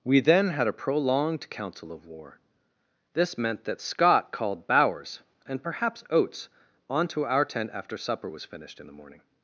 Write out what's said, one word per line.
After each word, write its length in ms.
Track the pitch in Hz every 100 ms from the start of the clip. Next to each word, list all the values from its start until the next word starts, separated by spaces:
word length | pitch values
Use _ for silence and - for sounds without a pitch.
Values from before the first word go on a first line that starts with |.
We 160 | 123 135
then 300 | 143 180 202
had 180 | 143 113
a 60 |
prolonged 760 | - - 147 131 135 151 160 -
council 420 | - 101 - 82
of 140 | 80
war. 340 | 82 80 73 - _ _ _ _ _ _ _
This 240 | 151 175 -
meant 280 | 117 107
that 140 | - 98
Scott 520 | - - 175 139 -
called 340 | - 107 95
Bowers, 560 | - 131 135 80 - - _ _ -
and 140 | 131
perhaps 420 | 170 160 233 233 -
Oates, 400 | 160 117 - - _ _ _ _
onto 340 | 139 170 156
our 220 | 135 131
tent 240 | 143 117 107
after 240 | 101 - 110
supper 320 | - 113 95
was 160 | 78
finished 340 | - 80 76 -
in 80 | 73
the 60 |
morning. 280 | 73 71 73 _ _